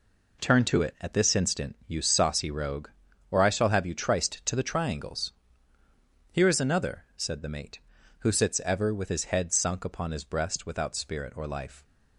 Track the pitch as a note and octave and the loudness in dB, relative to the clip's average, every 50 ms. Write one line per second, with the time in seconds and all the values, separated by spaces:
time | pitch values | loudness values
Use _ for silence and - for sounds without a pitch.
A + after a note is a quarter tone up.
0 | _ _ _ _ _ _ _ _ - - B2+ B2+ A#2 - - F2+ D#2+ C2+ - _ | _ _ _ _ _ _ _ _ 2 4 6 6 6 4 2 2 2 0 -4 _
1 | - - - G2+ G#2+ - - G#2 F2+ - - - D2 B1+ - _ - - E2 D#2+ | -10 -2 0 2 2 4 4 2 2 0 -2 -4 -6 -6 -8 _ -10 -6 -4 -2
2 | D2+ - - - F2+ D#2 D2+ - - D#2 D2 D2+ D2 C#2+ C#2+ D2 D2+ - _ _ | 0 0 2 4 4 2 2 -2 -4 -2 -4 -4 -4 -4 -4 -6 -8 -12 _ _
3 | _ _ _ _ _ _ F#2+ F#2+ F#2+ G#2 - - A#2+ G2+ G#2+ G2 F2 F2+ D#2+ - | _ _ _ _ _ _ 4 4 4 4 4 4 2 4 4 2 2 0 -6 -4
4 | - - A2+ F2 - - - - _ - - B2 C3 - - D#3+ E3 C3+ E2+ D2 | 0 2 2 2 2 -2 -6 -6 _ -2 -2 -2 -2 -2 -2 -2 -2 -2 -2 -4
5 | - - - - - - _ _ _ _ _ _ _ _ _ _ _ _ _ _ | -6 -10 -8 -8 -8 -10 _ _ _ _ _ _ _ _ _ _ _ _ _ _
6 | _ _ _ _ _ _ _ E3+ F3+ F#3+ E3 - C#3 C3 D#3+ F#3 - C#2+ - - | _ _ _ _ _ _ _ 4 4 4 4 2 2 2 2 0 0 -2 -6 -8
7 | - _ _ - - - D#2+ C#2+ D2+ D2+ D2+ D2 C#2+ - - - _ - _ _ | -16 _ _ -10 -6 -6 -6 -6 -6 -6 -6 -8 -8 -12 -16 -20 _ -20 _ _
8 | - - - _ - A2+ G2+ - A2+ - - - - - F#2+ F#2 G#2+ G#2+ G#2+ G2 | -20 -20 -20 _ 0 0 4 4 2 2 2 -2 0 -2 0 0 0 -2 0 -2
9 | F#2+ - F#2 D#2 - - - F#2 F2+ E2 - - - F2+ F2+ F2+ - F2 - - | -2 -2 -2 -4 -2 0 0 0 0 0 -2 0 0 0 -2 -2 -6 -10 -6 -4
10 | F2 E2 D#2+ D2+ - _ - D#2+ D#2+ E2 - - - E2 D#2+ - D#2 C2+ - - | -4 -4 -4 -6 -6 _ -2 -2 -2 -2 -4 -8 -8 -8 -4 -4 -4 -4 -4 -8
11 | - - D#2 D2 C2+ B1+ - D#2 D#2 D2 C#2+ C#2+ C2+ B1+ - - - _ _ _ | -8 -6 -6 -8 -8 -8 -8 -10 -8 -6 -6 -8 -8 -10 -14 -20 -20 _ _ _
12 | _ _ _ | _ _ _